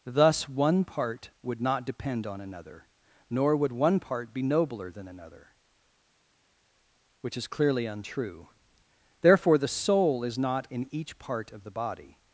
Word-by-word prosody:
Thus 150 +4 +4
one 150 +7 +3
part 120 -8 -6
would 120 -1 -6
not 130 0 0
depend 130 -3 -5
on 100 -2 -8
another; 90 -5 -15 0.4
nor 135 +5 +3
would 145 -2 +1
one 155 +10 +3
part 120 -7 -7
be 130 - -4
nobler 130 - 0
than 95 +1 -14
another; 90 -3 -19 1.7
which - - -7
is 120 - -6
clearly 135 -6 +1
untrue. 105 -1 -8 0.7
Therefore 170 -3 +8
the 140 0 -2
soul 175 -12 +2
is 120 0 -4
not 130 0 -1
in 125 +1 -6
each 155 +1 -8
part 115 -5 -7
of 105 -2 -18
the 105 - -14
body. - - -8
130 Hz, 150 wpm, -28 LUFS, 115-150 Hz, 1.7 s, Therefore